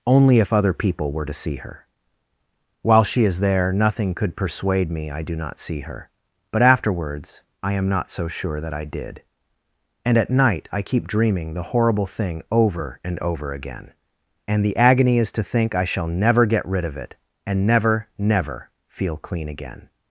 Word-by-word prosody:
Only 130 -1 +7
if 110 - +1
other 105 -3 +3
people 85 -7 -2
were 75 +1 -4
to 75 - -7
see - - -3
her! - - -15 1.0
While 110 0 +6
she 120 +3 +1
is 95 -4 +1
there 95 -2 +2
nothing 105 -1 0
could 95 -5 -3
persuade 95 -1 -1
me 80 -2 -6
I 75 +3 -6
do 85 +1 -6
not 80 -2 -7
see 75 -4 -4
her, 70 - -12 0.4
but 110 +2 +2
afterwards 90 - +2 0.2
I 100 +1 -2
am 95 -1 -1
not 95 -1 -1
so 85 - -4
sure 80 -2 -5
that 80 0 -7
I 75 +1 -6
did. 75 - -10 0.8
And 120 -1 +3
at 115 - +1
night 130 -10 +3
I 100 - -2
keep 125 +4 -2
dreaming 105 -7 0
the 85 +1 -7
horrible 115 -4 +2
thing 90 -5 -5
over 90 - +1
and 90 -1 -5
over 75 -5 -4
again; 70 -2 -11 0.6
and 105 0 +1
the 105 - 0
agony 125 0 +6
is 115 -3 +1
to 110 - -1
think 115 0 -1
I 90 0 +1
shall 90 -2 -2
never 115 +8 +3
get 110 -3 0
rid 95 -1 -2
of 80 -4 -6
it, 60 -2 -11 0.3
and 100 0 0
never 110 -1 +3
never 105 -5 -1 0.2
feel 85 -5 -5
clean 80 0 -7
again. 70 -3 -12
95 Hz, 190 wpm, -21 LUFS, 80-110 Hz, 1.0 s, Only